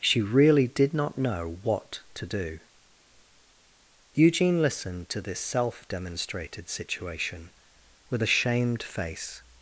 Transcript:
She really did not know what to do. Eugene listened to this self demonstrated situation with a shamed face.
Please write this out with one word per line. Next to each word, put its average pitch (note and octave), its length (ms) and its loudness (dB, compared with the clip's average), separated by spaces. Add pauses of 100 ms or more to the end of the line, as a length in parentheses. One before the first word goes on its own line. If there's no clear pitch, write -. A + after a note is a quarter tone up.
She - 180 2
really C3+ 460 6
did C#3 280 2
not D3 240 -2
know F2+ 420 -2
what G#2+ 400 -2 (120)
to - 120 -8
do. E2+ 340 -6 (1500)
Eugene E3+ 480 6
listened F2+ 480 -2
to G#2+ 100 -4
this F#2 200 -8
self - 500 -4
demonstrated F2 840 -8
situation - 800 -8 (580)
with A2+ 140 -2
a A2+ 40 2
shamed A#2+ 560 2
face. - 600 -8 (200)